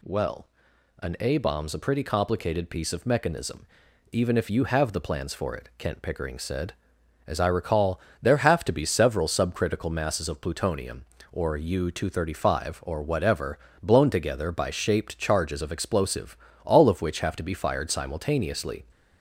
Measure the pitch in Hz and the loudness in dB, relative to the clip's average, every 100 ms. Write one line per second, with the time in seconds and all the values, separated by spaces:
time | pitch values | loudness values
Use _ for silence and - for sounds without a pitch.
0 | - 98 85 - - _ _ _ _ _ | -4 -2 -2 -4 -16 _ _ _ _ _
1 | 92 82 113 151 80 73 78 80 - 139 | -6 -2 0 2 0 -2 -4 -4 -2 -2
2 | 135 104 101 110 87 80 85 87 80 90 | 0 0 2 0 0 -2 -4 -6 -4 -4
3 | 120 123 - 76 - - - _ _ _ | 0 0 0 -6 -8 -12 -20 _ _ _
4 | _ 117 120 117 - 107 - 127 135 95 | _ 0 2 2 2 0 2 2 2 0
5 | - 76 69 - 64 58 - - 85 62 | -2 -4 -4 -6 -6 -8 -14 -8 -8 -6
6 | - - 65 64 - 65 92 - _ _ | -8 -6 -6 -8 -6 -6 -6 -10 _ _
7 | _ _ - 82 90 90 - 107 98 90 | _ _ -10 0 2 2 2 2 2 -2
8 | - _ 113 143 147 170 - 80 76 - | -12 _ 4 6 6 4 2 -2 -2 4
9 | 120 104 80 - 92 - 87 - 85 82 | 4 4 0 2 0 0 -2 -2 -4 -2
10 | 78 - 80 78 92 82 98 76 62 62 | -4 -4 -6 -4 -6 -2 -2 -2 -8 -12
11 | - _ - - 82 76 80 92 87 - | -16 _ -12 -4 -2 -2 -2 0 -2 -2
12 | 98 90 80 76 107 78 - - - 78 | -4 -2 -4 0 2 2 -4 -10 -8 -6
13 | 73 80 98 87 69 73 - - - 120 | -2 0 2 2 -2 -10 -16 -10 6 6
14 | 143 95 78 65 82 87 67 - - 107 | 6 2 -2 -4 -4 -4 -4 -2 0 0
15 | - - - 101 80 73 76 80 - 98 | 0 -6 2 2 2 -4 -6 -6 0 0
16 | 95 - - - - _ - 131 139 90 | 2 -2 -8 -20 -20 _ 4 8 8 4
17 | 78 - 82 - 82 90 73 67 76 - | -2 -2 -4 -4 -8 -4 -4 -4 -4 -4
18 | 67 - - 147 80 69 73 57 - _ | -4 -6 -2 -2 -2 -4 -8 -10 -14 _
19 | _ _ | _ _